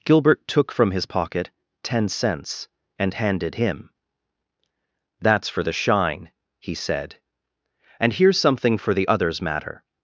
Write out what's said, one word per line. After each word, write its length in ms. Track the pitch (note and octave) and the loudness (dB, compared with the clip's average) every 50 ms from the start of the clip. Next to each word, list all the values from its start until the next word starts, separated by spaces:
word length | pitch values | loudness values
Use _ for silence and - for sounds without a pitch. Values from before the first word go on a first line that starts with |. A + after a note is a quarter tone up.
| _ | _
Gilbert 440 | - D#3 D#3+ C3+ - C3+ _ _ | 6 4 6 6 6 4 _ _
took 240 | - - D3+ C3+ - | 0 2 2 2 2
from 200 | - - A#2 G2 | 2 2 2 2
his 140 | F#2 F#2 - | 2 -2 -4
pocket 460 | _ - F#2+ E2+ - - F2 F2+ - _ _ _ _ _ _ - | _ -2 -2 -2 -2 -4 -6 -6 -6 _ _ _ _ _ _ -10
ten 240 | - B2+ A#2 G#2 | -4 -2 -2 -2
cents 600 | F#2+ - - - A2 F2 C#2+ - - - - - _ _ _ _ _ _ | -2 -2 -2 -2 -2 -2 -4 -8 -12 -14 -14 -14 _ _ _ _ _ _
and 160 | - G2 F#2+ - | -4 -4 -4 -2
handed 420 | - A#2 G#2 F#2+ F2+ E2+ E2 - | -2 -2 -2 -2 -2 -4 -6 -4
him. 360 | A2 A#2 G#2 D2+ C2+ - - _ _ _ _ _ _ _ _ _ _ _ _ _ _ _ _ _ _ _ _ _ _ _ _ _ _ | -2 -2 -2 -4 -6 -12 -20 _ _ _ _ _ _ _ _ _ _ _ _ _ _ _ _ _ _ _ _ _ _ _ _ _ _
"That's 300 | - G#2+ G#2+ G2+ - - | 2 2 2 2 0 -4
for 140 | - F#2+ E2 | -6 -4 -4
the 100 | E2 D#2+ | -2 -4
shine," 580 | - - B2 A2 G2+ F#2 D#2+ D2 - F2 - _ _ _ _ _ _ | -2 0 2 2 2 2 0 -2 -6 -12 -20 _ _ _ _ _ _
he 160 | - - E2 | -10 -10 -10
said; 400 | - - - D#2+ C#2+ C#2+ C#2+ - _ _ _ _ _ _ _ _ _ _ _ _ _ _ _ _ _ | -8 -6 -6 -4 -6 -6 -10 -16 _ _ _ _ _ _ _ _ _ _ _ _ _ _ _ _ _
"and 140 | A2+ A#2 A2 | -2 -2 2
here's 260 | - F#3 F#3+ F#3 - | 4 2 4 4 4
something 380 | - D3+ C3+ A#2+ - A#2+ A2+ | 2 2 0 2 0 0 0
for 160 | G2+ - A2+ G2 | 0 0 -2 0
the 160 | F#2+ F#2+ | 0 2
others 340 | - A2 F#2+ F2+ E2 D#2+ - | 0 0 2 0 -2 -2 -4
matter." 440 | F#2 D#2+ D2+ D2+ - - - - _ _ _ _ | -4 -4 -4 -4 -6 -10 -16 -16 _ _ _ _